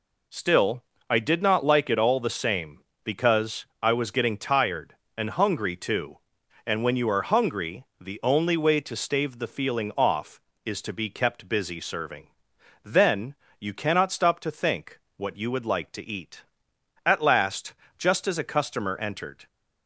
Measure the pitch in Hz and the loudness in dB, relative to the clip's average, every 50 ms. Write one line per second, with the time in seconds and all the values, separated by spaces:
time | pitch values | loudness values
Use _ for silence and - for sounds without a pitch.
0 | _ _ _ _ _ _ - - - 175 170 131 101 98 120 127 _ _ _ _ | _ _ _ _ _ _ -16 -6 0 4 6 6 6 4 0 -6 _ _ _ _
1 | _ _ 120 117 110 123 165 170 190 196 190 - - 147 147 151 147 - 117 107 | _ _ 0 2 4 2 0 2 4 4 4 4 4 4 4 4 4 2 2 2
2 | 110 120 131 131 117 117 - - - 117 104 90 82 76 71 - _ _ _ _ | 4 4 2 2 0 -4 -4 -2 -2 -2 -2 -2 -4 -8 -16 -20 _ _ _ _
3 | _ 113 101 - 127 120 110 107 110 110 - - - _ _ _ - 113 117 120 | _ -8 -6 2 4 4 4 4 2 -2 -8 -12 -12 _ _ _ 0 0 2 0
4 | 117 101 - 127 120 117 107 101 - - 143 139 127 101 87 80 71 _ - _ | -2 -2 -2 0 0 0 -2 -4 -2 0 2 2 2 0 -2 -6 -10 _ -20 _
5 | _ _ _ - 110 107 95 151 196 214 180 117 107 92 87 - - - 110 92 | _ _ _ -6 -6 -4 0 0 2 2 2 -2 -2 -4 -4 -6 -4 -2 -2 -2
6 | 76 71 76 _ _ _ _ _ _ _ _ - _ 120 107 110 117 123 127 127 | -2 -6 -14 _ _ _ _ _ _ _ _ -12 _ -4 -2 0 0 0 0 2
7 | 123 110 101 98 - - 196 240 233 170 107 98 85 80 90 123 - _ _ _ | 0 2 2 0 0 2 2 2 2 0 -2 -4 -6 -6 -8 -12 -16 _ _ _
8 | 87 92 98 104 - 123 139 156 165 175 170 165 151 156 156 151 143 - 127 - | -12 -12 -10 -4 0 2 2 2 2 2 0 2 2 2 2 2 -2 -4 -8 -8
9 | - - 143 139 143 139 123 117 123 - - - 135 131 120 117 107 104 - - | -4 -2 -2 -2 -2 -2 -4 -8 -10 -10 -6 -4 -4 -2 -2 -2 -4 -4 0 2
10 | 131 110 82 76 76 - - _ _ _ _ _ _ 113 104 - - - 95 98 | 2 2 2 0 -4 -10 -20 _ _ _ _ _ _ -8 -8 -6 -6 -8 -6 -6
11 | 110 104 - - 123 120 - - - 92 113 107 95 87 87 82 - - - 85 | -6 -6 -2 0 0 0 0 -4 -6 -2 -2 -2 -2 -4 -8 -10 -8 -8 -6 -6
12 | 80 76 76 71 - _ _ _ _ _ _ _ _ - _ _ _ 104 120 175 | -8 -8 -10 -14 -16 _ _ _ _ _ _ _ _ -20 _ _ _ 0 4 4
13 | 208 170 110 98 107 131 143 _ _ _ _ _ 104 104 98 - - 147 170 180 | 4 4 2 -2 -4 -10 -12 _ _ _ _ _ -10 -10 -8 -4 -2 2 2 2
14 | 190 185 - - 185 170 170 - - 165 - - - 165 110 82 - - - _ | 2 2 0 0 2 0 0 0 -6 -8 -6 -2 -2 -2 -2 -2 -6 -16 -20 _
15 | _ _ _ - 98 98 90 101 107 120 127 131 117 113 98 90 82 _ - - | _ _ _ -8 -8 -8 -6 -6 -6 -4 -4 -4 -2 -2 -2 -2 -2 _ -12 -14
16 | 80 90 107 95 78 _ - - - _ _ _ _ _ _ _ _ _ _ _ | -10 -10 -10 -10 -12 _ -20 -20 -20 _ _ _ _ _ _ _ _ _ _ _
17 | _ 165 190 - 151 147 127 110 98 98 - - - - - _ _ _ _ _ | _ 2 2 4 4 4 4 4 2 0 -4 -8 -12 -14 -20 _ _ _ _ _
18 | - 175 190 - - 202 175 160 143 - - 147 139 - - 123 104 95 95 - | 0 2 2 2 -2 -4 -4 -4 -6 0 -2 -2 -2 0 -6 -4 -4 -4 -4 -4
19 | - 107 95 - 87 73 65 _ - _ _ _ _ _ _ _ _ | -6 -6 -6 -8 -12 -14 -14 _ -20 _ _ _ _ _ _ _ _